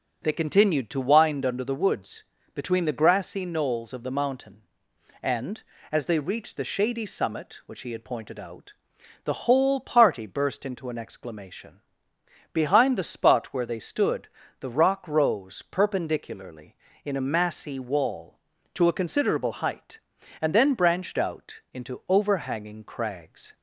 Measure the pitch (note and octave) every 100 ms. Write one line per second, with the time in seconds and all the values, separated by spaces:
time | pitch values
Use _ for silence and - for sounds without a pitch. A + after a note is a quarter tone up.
0 | _ _ D#3+ D3 D#3 G3 G#3+ D3 A2+ C3+
1 | B2+ D3+ D#3+ D3 C3 B2 B2+ C#3 F#3+ A#2+
2 | - - _ _ _ - - F3+ D#3+ B2
3 | D#3+ F#3+ F#3+ G3+ F3+ E3 C#3+ A#2 A2+ B2
4 | B2 C3+ C#3+ C3 - G#2 _ _ _ _
5 | _ - C3+ A#2+ C3+ A3 _ - - D#3
6 | C#3+ D#3+ C#3+ A3+ - - C3+ - A3+ A#3
7 | G#3+ - A#2 G#2+ - - - A2+ B2 A2+
8 | - A#2+ A2 G#2+ F2+ E2+ - - _ _
9 | - - - C#3 - C4 C4+ C4+ - A#3+
10 | G#3+ C3 A2 C#3+ C#3+ - C3+ B2 B2+ A#2+
11 | A2 - B2 G#2+ G2 - D#2+ E2 _ _
12 | _ _ _ - _ - D3+ G3+ C4+ A3+
13 | - - E3 B2 - C3+ A#2 A2+ - -
14 | F#3+ G2+ - _ - _ C3 A#2+ F3 G3
15 | - D3+ C#3 G#2+ F#2 - - - G3+ F#3+
16 | E3 D#3 - G2+ F#2 D#2+ D#2+ _ _ _
17 | D3 C#3 C3 E3 F3+ - - C3+ B2 C#3+
18 | C3 F2 E2 _ _ _ _ - E3+ E3
19 | F3 C#4+ A#3 D3 A#2+ - D3+ - _ -
20 | _ _ - - D#3+ F#3+ C#4+ B3 F3 F3+
21 | F3+ - G2 F2 - - _ C3 B2 B2
22 | - G3 G3+ F#3 C3 A2+ G#2 G#2+ A2 -
23 | A2 F#2 D#2+ - - -